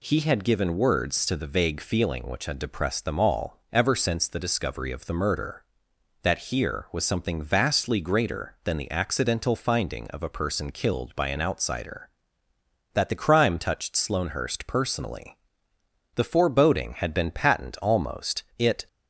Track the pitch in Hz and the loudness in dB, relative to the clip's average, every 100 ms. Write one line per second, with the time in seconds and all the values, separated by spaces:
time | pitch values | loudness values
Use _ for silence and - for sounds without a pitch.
0 | - 156 151 120 101 101 92 85 127 76 | 2 0 4 2 4 2 2 2 2 2
1 | 65 - - 85 76 87 82 76 - 110 | 0 -2 -2 -2 0 2 2 0 -2 0
2 | 92 64 58 62 - 69 73 - 71 - | 2 0 -6 -8 -6 -6 -8 -2 -2 -2
3 | - 78 107 57 - _ _ 117 120 127 | -4 2 2 2 -6 _ _ 0 2 2
4 | - 82 - 80 87 - 67 67 65 64 | 0 -2 -2 -4 -4 -4 -4 -4 -6 -6
5 | - 85 104 80 50 - _ _ _ _ | -4 0 0 0 -4 -12 _ _ _ _
6 | _ _ - 85 - 131 92 50 - 85 | _ _ 0 0 -2 0 0 -2 -6 -4
7 | - 92 87 82 76 95 135 - - 110 | -2 -2 -2 -4 2 2 4 0 0 -2
8 | 80 104 117 53 - _ - 80 69 82 | 2 0 0 -4 -8 _ -2 -2 -2 -4
9 | 95 - 120 117 123 113 - 117 90 57 | -2 0 0 2 0 0 2 0 0 -4
10 | 57 76 78 - 76 - 71 - 120 71 | -8 -6 -6 -2 -4 -2 -6 -2 -2 -2
11 | 64 - 69 69 85 - - 60 - - | -4 -4 -2 0 -2 -2 -4 -4 -6 -12
12 | - _ _ _ _ _ _ _ _ - | -16 _ _ _ _ _ _ _ _ 0
13 | 95 - - 156 131 85 - 78 - - | 0 0 4 6 6 2 -2 -2 -2 -4
14 | - 98 85 67 60 - - 123 131 - | 0 -2 -2 -4 -6 -8 -2 -2 -2 -4
15 | 57 58 - - _ _ _ _ _ _ | -6 -10 -14 -20 _ _ _ _ _ _
16 | _ - - 165 175 131 156 110 58 - | _ -2 2 4 6 6 6 4 -2 -4
17 | 87 82 85 - 147 120 - - 101 110 | -2 0 0 2 2 2 -2 -4 0 2
18 | 71 - - - - - 120 - - _ | 0 -6 -6 -8 -10 0 0 0 -8 _